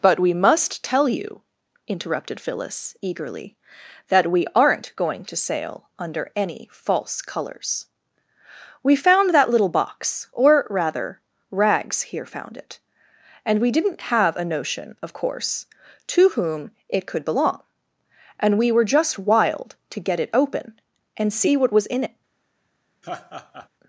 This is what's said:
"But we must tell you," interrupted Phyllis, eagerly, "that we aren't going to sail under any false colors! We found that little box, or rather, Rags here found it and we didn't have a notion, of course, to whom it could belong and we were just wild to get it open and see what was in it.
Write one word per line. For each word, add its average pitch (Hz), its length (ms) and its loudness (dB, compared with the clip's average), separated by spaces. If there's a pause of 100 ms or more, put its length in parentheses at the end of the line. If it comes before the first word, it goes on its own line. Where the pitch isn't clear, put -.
"But 180 180 6
we 180 140 4
must 196 500 2
tell 285 240 2
you," - 360 -4 (440)
interrupted - 520 -6
Phyllis, - 640 -8
eagerly, 147 560 -8 (500)
"that 180 240 2
we 175 240 2
aren't - 400 2
going 160 300 -4
to - 100 -14
sail - 540 -6 (100)
under 160 380 -6
any 185 340 -6
false - 500 -4
colors! - 680 -8 (920)
We 277 140 4
found 370 380 4
that 285 160 4
little 214 200 4
box, - 600 -4
or 294 380 4
rather, 156 500 -4 (320)
Rags 196 520 0
here - 220 -8
found - 320 -14
it - 220 -18 (680)
and 214 160 2
we 247 100 2
didn't 330 300 0
have 202 340 0
a 175 100 -4
notion, - 560 -6
of 170 120 -12
course, - 520 -6 (400)
to 359 240 4
whom 156 420 -2 (160)
it 190 200 -2
could 151 180 -4
belong 247 380 0 (720)
and 208 200 2
we 240 140 2
were 226 120 4
just 262 360 0
wild 190 560 0 (140)
to - 100 -8
get 170 200 -2
it 151 120 -4
open - 480 -2 (380)
and 214 160 0
see 285 240 2
what 262 140 2
was 208 160 2
in 254 160 -4
it. - 160 -8 (1700)